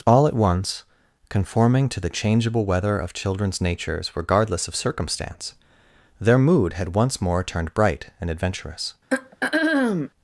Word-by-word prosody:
All 125 Hz, +6 st, +8 dB
at 150 Hz, -, +2 dB
once, 100 Hz, -5 st, +1 dB, 0.5 s
conforming 115 Hz, +7 st, +3 dB
to 110 Hz, -, -6 dB
the 85 Hz, -3 st, -4 dB
changeable 115 Hz, +2 st, +1 dB
weather 100 Hz, +2 st, +1 dB
of 90 Hz, -2 st, -6 dB
children's 95 Hz, -1 st, -3 dB
natures 85 Hz, -1 st, -3 dB
regardless 100 Hz, -2 st, +1 dB
of -, -, -10 dB
circumstance, -, -, -4 dB, 0.7 s
their 120 Hz, +5 st, +6 dB
mood 130 Hz, -, +4 dB
had 95 Hz, +1 st, -6 dB
once 115 Hz, +5 st, +2 dB
more 90 Hz, -1 st, 0 dB
turned 85 Hz, -3 st, -5 dB
bright 105 Hz, -4 st, +1 dB
and 85 Hz, -, -6 dB
adventurous. 90 Hz, +3 st, -5 dB
100 Hz, 135 wpm, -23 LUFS, 90-115 Hz, 0.7 s, All